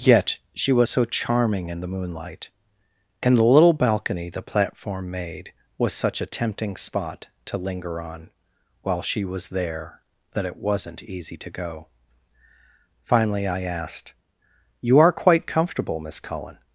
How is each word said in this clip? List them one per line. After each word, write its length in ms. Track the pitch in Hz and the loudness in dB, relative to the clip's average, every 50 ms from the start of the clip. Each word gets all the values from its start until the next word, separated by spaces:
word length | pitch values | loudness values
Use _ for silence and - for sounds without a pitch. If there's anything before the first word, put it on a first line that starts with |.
| 117 | 8
Yet 360 | 131 120 101 - - - - _ _ _ | 8 6 6 6 0 -6 -6 _ _ _
she 160 | - - - | -4 0 2
was 180 | 131 120 120 | 2 2 2
so 160 | 113 - 131 | 2 2 0
charming 680 | 120 - - - - - 120 120 120 110 104 95 87 85 | 0 0 -2 -4 -2 0 0 2 2 2 0 -2 -4 -4
in 120 | 85 85 | -6 -6
the 60 | 87 90 | -4 -4
moonlight, 600 | 95 95 92 90 85 80 80 87 82 _ - - _ _ _ _ _ _ _ _ _ _ _ _ _ _ | -4 -4 -4 -4 -6 -8 -10 -12 -12 _ -18 -20 _ _ _ _ _ _ _ _ _ _ _ _ _ _
and 160 | - 127 127 | 2 4 6
the 60 | 117 | 6
little 300 | 113 117 131 147 170 175 | 6 8 8 8 8 8
balcony 560 | 156 151 - 117 107 104 _ - 104 87 85 87 | 6 4 2 2 2 0 _ -4 -6 -6 -6 -6
the 120 | - 92 | -8 -10
platform 720 | - - - 107 98 - _ - - 107 95 95 92 90 | -10 -2 0 0 0 0 _ -10 -8 -8 -6 -6 -6 -6
made 420 | 90 92 87 85 82 85 - - _ _ _ _ _ | -6 -6 -6 -6 -8 -12 -14 -18 _ _ _ _ _
was 160 | - 120 104 | -2 -2 0
such 300 | - - - 107 - - | 0 0 0 -2 -2 -2
a 60 | - | -4
tempting 500 | - - - 120 110 101 - 113 104 95 | -4 -2 -2 -2 -4 -2 -4 -6 -6 -4
spot 540 | - - - - 101 87 80 85 _ - _ _ _ _ | -4 -4 -2 -2 -4 -6 -6 -10 _ -16 _ _ _ _
to 120 | - - | -8 -6
linger 440 | 95 92 95 95 92 85 87 82 82 | -4 -4 -4 -6 -4 -6 -6 -6 -6
on, 300 | 82 82 80 82 82 95 _ _ _ _ _ _ _ _ _ _ | -8 -8 -12 -12 -16 -18 _ _ _ _ _ _ _ _ _ _
while 200 | _ 101 92 87 | _ -2 -2 0
she 220 | - - - 104 98 | -2 -4 -4 -2 -4
was 240 | 92 92 92 - | -4 -2 -4 -4
there, 540 | - 95 92 90 82 80 80 80 85 - _ _ _ _ _ _ _ _ | -2 -2 -4 -2 -2 -4 -8 -10 -12 -16 _ _ _ _ _ _ _ _
that 100 | 107 92 | -4 -4
it 140 | 90 - | -4 -6
wasn't 440 | - 110 101 101 101 - 87 82 80 | -4 -2 -2 0 0 -2 -6 -8 -14
easy 360 | - - 92 90 82 - - | -12 -10 -10 -8 -8 -8 -10
to 120 | - - 87 | -10 -12 -10
go. 380 | 87 - 90 85 82 78 78 _ _ _ _ _ _ _ _ _ _ _ _ _ _ _ _ _ _ _ _ _ _ _ | -8 -8 -8 -8 -8 -10 -14 _ _ _ _ _ _ _ _ _ _ _ _ _ _ _ _ _ _ _ _ _ _ _
Finally 480 | _ - 123 117 110 107 104 101 98 | _ 2 2 2 2 0 -2 -2 -2
I 140 | 98 90 92 | -4 -4 -4
asked, 520 | 92 90 87 85 80 78 - - - - _ _ _ _ _ _ _ _ _ _ _ _ _ _ | -4 -4 -4 -6 -6 -6 -8 -10 -10 -12 _ _ _ _ _ _ _ _ _ _ _ _ _ _
"You 180 | - 120 123 143 | 2 4 6 8
are 140 | 160 180 175 | 8 6 4
quite 340 | - - 180 170 165 - | 4 4 4 4 4 0
comfortable, 540 | - - 160 170 180 - - 95 92 85 80 | -2 -2 0 0 0 -2 -6 -4 -4 -4 -6
Miss 180 | 78 78 - - | -6 -6 -8 -8
Cullen?" 380 | - - 80 78 76 78 76 _ _ _ | -6 -6 -8 -8 -8 -10 -16 _ _ _